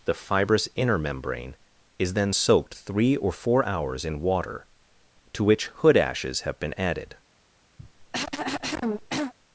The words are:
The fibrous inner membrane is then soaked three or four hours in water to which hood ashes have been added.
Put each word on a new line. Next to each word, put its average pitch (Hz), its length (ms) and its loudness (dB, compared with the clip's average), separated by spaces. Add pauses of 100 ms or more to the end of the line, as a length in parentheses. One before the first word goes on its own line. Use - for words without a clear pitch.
The 85 100 0
fibrous 101 600 2
inner 120 220 2
membrane 67 580 -6 (440)
is 92 140 0
then 101 200 2
soaked - 420 2
three 117 440 0
or 90 160 -2
four 123 320 0
hours 76 400 -4
in 78 160 -4
water 90 440 -2 (680)
to 110 100 -2
which 107 240 4
hood 151 300 4
ashes 65 440 0
have - 180 -8
been 76 180 -4
added. 85 380 -4 (2500)